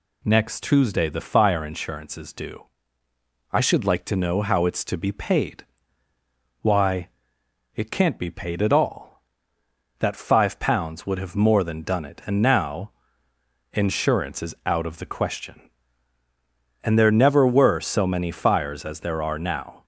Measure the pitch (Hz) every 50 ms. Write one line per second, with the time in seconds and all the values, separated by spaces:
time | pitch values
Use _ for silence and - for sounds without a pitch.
0 | _ _ _ _ _ 104 110 113 110 - - - - - 143 139 135 110 92 92
1 | 82 78 76 82 - - - 120 107 101 90 80 78 76 78 - - - 76 76
2 | 78 - - - 78 - - - 80 71 - - - _ _ _ _ _ _ _
3 | _ _ _ _ _ _ _ _ _ _ - 104 - - - 139 92 98 90 90
4 | _ - 107 92 90 87 87 101 104 101 107 87 87 90 - - - - - 85
5 | 90 98 - - - - 190 156 101 73 - - - _ _ _ _ _ _ _
6 | _ _ _ _ _ _ _ _ _ _ _ _ - 110 104 101 98 95 95 92
7 | 87 _ _ _ _ _ _ _ _ _ _ _ _ _ _ - 107 - - -
8 | 190 165 - - - 87 - - 95 87 85 85 101 110 131 156 147 - - -
9 | - - _ _ _ _ _ _ _ _ _ _ _ _ _ _ _ _ _ _
10 | - 101 - - - - 135 113 107 98 - _ - - 127 98 85 80 80 80
11 | - 98 95 92 98 90 87 98 104 110 110 101 90 82 78 80 82 - 92 87
12 | 76 71 - - - - 101 101 110 131 131 104 80 73 71 82 101 - _ _
13 | _ _ _ _ _ _ _ _ _ _ _ _ _ _ - 104 101 98 - -
14 | - 143 127 101 76 69 73 - 87 82 - _ _ 90 85 85 80 82 80 -
15 | - - - - 104 92 - - - - - - _ _ _ _ _ _ _ _
16 | _ _ _ _ _ _ _ _ _ _ _ _ _ _ _ _ - 110 110 110
17 | 110 110 107 110 127 143 139 143 135 127 120 135 139 113 90 78 - - - 110
18 | 95 92 90 87 87 85 85 - - 113 104 87 73 71 73 71 - 78 78 -
19 | - 87 82 80 78 78 78 78 82 90 80 71 67 - - - _